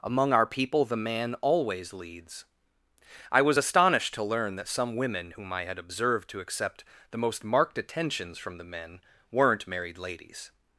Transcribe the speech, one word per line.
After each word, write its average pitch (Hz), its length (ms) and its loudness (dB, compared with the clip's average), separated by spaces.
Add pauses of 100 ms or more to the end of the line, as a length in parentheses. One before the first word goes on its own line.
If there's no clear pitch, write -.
Among 131 300 2
our 113 120 8
people 131 400 0
the 117 120 -2
man 113 380 -2
always 113 580 0
leads. 85 520 -14 (840)
I 131 100 8
was 143 180 6
astonished 175 560 4
to 110 100 -4
learn 107 320 -2
that 92 120 -8
some 120 280 -2
women 101 400 -2
whom 95 180 -10
I 90 120 -4
had 90 140 -8
observed 101 520 -2
to 98 100 -8
accept - 440 -6 (260)
the 113 80 -8
most 117 260 -2
marked 127 340 2
attentions 107 600 -6
from 90 180 -10
the 85 80 -14
men 85 360 -12 (300)
weren't 120 360 2
married 90 320 -6
ladies. 90 520 -12 (280)